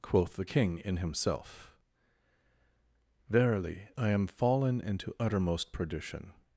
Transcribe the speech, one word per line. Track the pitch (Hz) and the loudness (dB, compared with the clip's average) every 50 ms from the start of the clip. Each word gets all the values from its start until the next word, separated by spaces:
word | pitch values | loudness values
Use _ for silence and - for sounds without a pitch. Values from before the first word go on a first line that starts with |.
Quoth | - - - 95 87 - - | -4 4 4 4 4 4 -2
the | - | -8
King | 95 - - 147 117 90 85 82 | -8 0 2 2 2 2 0 -4
in | - 101 92 | -4 -4 -2
himself, | 87 92 82 73 - - 104 76 57 - - - - - - - _ _ _ _ _ _ _ _ _ _ _ _ _ _ _ _ _ _ _ _ _ _ _ _ _ _ _ _ _ _ | -2 -2 -2 -2 0 0 0 -2 -2 -6 -14 -18 -20 -20 -20 -20 _ _ _ _ _ _ _ _ _ _ _ _ _ _ _ _ _ _ _ _ _ _ _ _ _ _ _ _ _ _
"Verily, | - 104 120 123 120 110 98 90 80 80 90 101 - _ | 2 4 4 6 6 4 2 0 -4 -6 -8 -12 -14 _
I | - 120 107 | -2 0 2
am | 104 101 98 | 2 2 2
fallen | 95 - - 123 120 127 135 135 131 123 120 | 0 -2 0 2 2 2 2 2 0 0 0
into | - 107 101 92 - - - - | -2 -4 -4 -4 -4 -8 -4 -2
uttermost | 117 110 104 98 92 85 85 82 - - - | -2 0 2 2 2 2 2 0 -2 -6 -4
perdition." | - 90 78 80 78 - - - - - 92 - - _ _ _ | -6 -4 -4 -4 -6 -6 -8 -10 -10 -12 -14 -20 -20 _ _ _